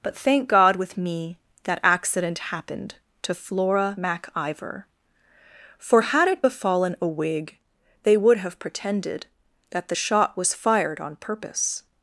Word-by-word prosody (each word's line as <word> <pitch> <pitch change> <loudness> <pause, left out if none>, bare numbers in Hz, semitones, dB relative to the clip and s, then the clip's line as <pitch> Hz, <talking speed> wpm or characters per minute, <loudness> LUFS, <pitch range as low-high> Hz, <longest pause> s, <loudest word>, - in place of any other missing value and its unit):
but - - -6
thank 270 -2 +2
God 190 -2 +7
with 185 +1 -7
me 170 -1 -6 0.3
that 180 -2 -2
accident 175 -1 +2
happened - - -9 0.3
to 180 - -3
Flora 195 +2 -1
Mac 180 -2 -4
Ivor; 150 +1 -7 0.9
for 230 -2 +5
had 310 +9 +4
it 375 -2 -1
befallen 185 -9 0
a 175 - 0
Whig, 155 -1 -5 0.5
they 210 0 +6
would 230 +2 +6
have 180 -2 -8
pretended 200 -1 -6 0.5
that 175 0 -5
the 175 - -3
shot 210 +4 +1
was 180 -1 +2
fired 210 -9 0
on 150 +1 -10
purpose.' 215 +6 -4
185 Hz, 145 wpm, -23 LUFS, 175-210 Hz, 0.9 s, God